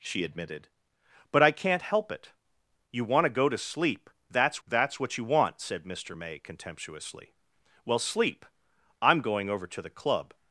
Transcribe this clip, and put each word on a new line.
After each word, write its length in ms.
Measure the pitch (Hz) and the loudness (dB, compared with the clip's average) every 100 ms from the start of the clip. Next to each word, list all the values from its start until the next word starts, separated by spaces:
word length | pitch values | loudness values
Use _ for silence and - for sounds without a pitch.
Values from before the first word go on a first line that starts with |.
she 220 | - 101 | -6 -4
admitted. 440 | 82 85 80 76 - _ _ _ _ - _ | -4 -6 -10 -12 -14 _ _ _ _ -20 _
"But 120 | 143 | 6
I 80 | 147 | 6
can't 320 | 151 190 180 | 4 -2 -2
help 280 | - 214 - | 0 -2 -2
it." 200 | - - _ _ _ _ _ _ | -12 -12 _ _ _ _ _ _
"You 140 | 120 | -6
want 200 | 113 139 | 2 4
to 140 | 165 123 | 4 2
go 100 | 143 | 0
to 80 | 113 | 0
sleep, 520 | - 147 165 104 - _ _ | -6 -2 -2 -2 -12 _ _
that's 300 | 127 139 - - | 0 2 0 -2
that's 320 | 117 139 - | 0 0 -2
what 180 | 131 - | -6 -6
you 80 | |
want!" 340 | 117 151 98 - | 0 2 2 -2
said 260 | - 92 | -8 -8
Mister 300 | 87 87 - | -8 -12 -10
May, 240 | 80 82 76 | -12 -10 -12
contemptuously. 960 | - 78 92 80 - 78 - - - _ _ _ _ _ - | -14 -14 -14 -12 -14 -12 -14 -16 -20 _ _ _ _ _ -2
"Well, 100 | 117 | 0
sleep! 480 | - 220 233 - - _ _ _ _ _ | 0 0 0 -2 -20 _ _ _ _ _
I'm 220 | 123 165 | 6 6
going 260 | 113 104 98 | 4 0 0
over 160 | 104 | -4
to 160 | 90 - | -4 -10
the 80 | 85 | -12
Club." 460 | - 147 101 73 - _ | -6 0 0 -2 -20 _